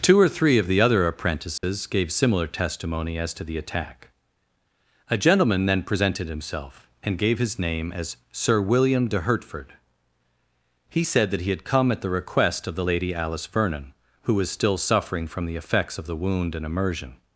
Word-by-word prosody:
Two 185 +1 +8
or 195 - +9
three 155 -5 +4
of 105 - +3
the 95 +3 +3
other 110 -6 +5
apprentices 90 +3 -3
gave 90 -5 -1
similar 95 - +3
testimony 80 +1 -4
as 85 0 -4
to - - -8
the 80 0 -7
attack. 75 - -7 1.0
A - - +3
gentleman 120 - +4
then 95 -2 +2
presented 100 -3 0
himself, 75 -3 -9 0.2
and 100 -4 -2
gave 110 +2 +2
his 115 -3 -2
name 85 -1 -2
as 85 -8 -6
Sir 115 -2 +2
William 125 +4 +3
de 105 -4 -1
Hertford. - - -3 1.2
He 165 - 0
said 115 - +2
that - - -2
he 95 +2 -2
had 95 - -4
come 130 -1 +3
at 110 - -2
the 95 - -3
request 90 0 0
of - - -7
the 90 - -2
Lady 90 0 -1
Alice 80 -1 -4
Vernon, 80 -9 -2 0.3
who 115 - +1
was 95 -3 0
still 100 -4 +1
suffering 90 -3 0
from 85 +1 -6
the 85 0 -6
effects 80 -1 -1
of - - -9
the 85 -1 -6
wound 90 -1 -2
and 80 -1 -6
immersion. 80 -6 -4
90 Hz, 185 wpm, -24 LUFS, 80-105 Hz, 1.2 s, or